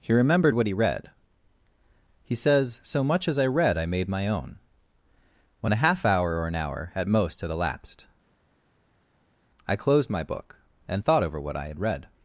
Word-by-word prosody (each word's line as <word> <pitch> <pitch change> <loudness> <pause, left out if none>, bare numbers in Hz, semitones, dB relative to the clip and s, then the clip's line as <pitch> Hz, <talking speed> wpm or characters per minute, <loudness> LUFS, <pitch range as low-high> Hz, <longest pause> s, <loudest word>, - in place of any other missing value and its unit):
He 115 - -1
remembered 150 +5 +5
what 115 -1 +1
he 100 - -2
read. - - -1 1.1
He 120 - -4
says, 135 -1 +4
"So 140 -3 +2
much 175 +6 +1
as 155 -4 +1
I 135 -1 +3
read 130 - +2
I 80 - -1
made 90 +2 -2
my 95 +1 -3
own. 110 - -5 1.0
When 110 - 0
a 110 +7 -1
half 180 +4 +3
hour 90 -4 +2
or 85 0 -3
an 85 - -5
hour, 80 +2 -6
at 95 -1 -3
most, 105 -6 +1
had 85 - -6
elapsed, 85 +2 -5 1.6
I 95 - -1
closed 140 +4 +3
my 95 -7 -3
book, - - -10 0.3
and 95 +3 -4
thought 160 -1 +4
over 80 -2 -4
what 75 0 -7
I 75 +1 -7
had 75 +1 -12
read. 110 +2 -4
105 Hz, 185 wpm, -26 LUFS, 85-135 Hz, 1.6 s, remembered